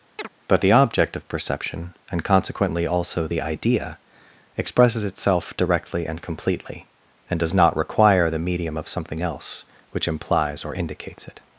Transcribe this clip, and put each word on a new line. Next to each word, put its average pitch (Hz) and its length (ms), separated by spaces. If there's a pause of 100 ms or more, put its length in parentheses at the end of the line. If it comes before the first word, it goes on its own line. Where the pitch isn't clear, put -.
(460)
But 92 140
the 98 120
object 117 440
of 82 120
perception, - 640 (180)
and 85 120
consequently 87 600
also 85 420
the 80 160
Idea, 80 560 (580)
expresses 113 480
itself 95 520
directly 87 500
and 80 140
completely, - 680 (420)
and 87 80
does 82 160
not 85 220
require 90 540
the 80 100
medium 85 360
of 78 120
something 80 340
else - 420 (280)
which - 160
implies 78 560
or 76 100
indicates - 560
it. - 120 (180)